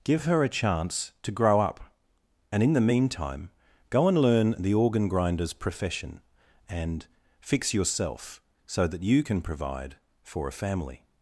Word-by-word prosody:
Give 155 +2 +1
her 165 -3 +4
a 135 - +2
chance 90 -9 -1
to - - -6
grow 110 -3 +4
up, 105 - 0 0.7
and 105 +1 +2
in 140 +7 +5
the 130 - +4
meantime, 120 - 0 0.4
go 180 - +5
and 190 -3 +4
learn 115 -5 +4
the 95 +3 0
organ 110 -1 +3
grinder's 85 -2 -1
profession - - -6 0.5
and 80 -2 -6 0.3
fix - - 0
yourself - - -2 0.2
so - - 0
that 95 -1 -9
you 135 +8 +4
can 105 - -2
provide 70 -4 -8 0.3
for - - -7
a - - -7
family. 75 -12 -6
105 Hz, 155 wpm, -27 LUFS, 85-120 Hz, 0.7 s, in